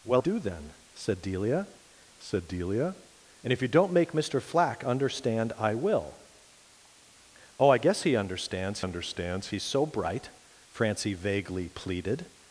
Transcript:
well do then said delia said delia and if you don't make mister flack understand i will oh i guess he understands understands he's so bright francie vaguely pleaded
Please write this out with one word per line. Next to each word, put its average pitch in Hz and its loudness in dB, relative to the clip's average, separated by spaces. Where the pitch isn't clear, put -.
well 123 6
do 175 4
then 90 -6
said 95 -2
delia 107 0
said 90 -2
delia 98 -2
and 127 0
if 123 0
you 127 -2
don't 180 4
make 170 2
mister 147 0
flack 165 0
understand 120 0
i 107 2
will 127 0
oh 139 8
i 127 8
guess 160 2
he 139 4
understands 95 -2
understands 90 -4
he's 101 -4
so 139 0
bright 107 -4
francie 104 -2
vaguely 92 -4
pleaded 95 -4